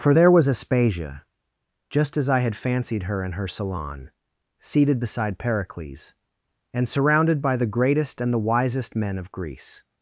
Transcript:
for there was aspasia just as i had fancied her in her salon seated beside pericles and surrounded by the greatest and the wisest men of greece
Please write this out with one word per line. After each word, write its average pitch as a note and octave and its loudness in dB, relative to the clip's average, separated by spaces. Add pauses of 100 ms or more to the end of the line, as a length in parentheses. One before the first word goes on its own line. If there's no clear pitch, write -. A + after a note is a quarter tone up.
for C#3+ 6
there E3+ 8
was E3 8
aspasia F#2+ 0 (640)
just C#3+ 0
as C#3 0
i C3 4
had A#2+ 0
fancied B2 -2
her F#2+ -2
in F#2 -4
her F#2+ -4
salon D2 -8 (460)
seated C#3+ 0
beside A2 -4
pericles F2 -6 (580)
and B2 -2
surrounded D3+ 2
by C3+ 0
the A#2+ 0
greatest C3 0
and B2 0
the A2+ 0
wisest A#2+ -2
men G2+ -2
of F2+ -10
greece - -10 (200)